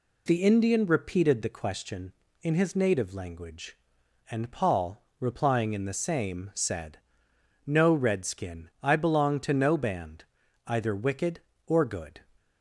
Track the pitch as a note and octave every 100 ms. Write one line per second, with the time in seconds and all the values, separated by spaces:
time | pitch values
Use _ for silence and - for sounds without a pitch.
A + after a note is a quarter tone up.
0 | _ _ - E3+ G3 A3+ A3+ A3+ G3+ D#3
1 | - F#3 D3+ A#2+ G#2+ - G#2+ F2+ - F#2+
2 | F#2 _ _ _ E3+ D#3+ F#3+ F#3+ F#3+ D#3
3 | G2 G2 F2+ E2 E2 D#2+ - _ _ _
4 | _ _ - A2+ A#2 - F#3 A2 F2 G2+
5 | _ _ B2+ A#2+ C#3+ B2+ A2 G#2 G2 G2
6 | - D3+ G2+ F2+ G2 - - F2+ D#2 -
7 | _ _ _ _ _ _ - D3+ E3 D#3+
8 | B2 G2+ F#2 - F#2 E2+ E2 _ C#3 D#3
9 | E3 D#3 C#3+ C#3+ - C#3 C3+ E3 A#2+ F2+
10 | D#2 D#2+ - _ _ _ - A#2 A2 G2+
11 | B2+ C3+ F3 E3+ _ _ - E3 B2+ G2
12 | D2+ - _ _ _ _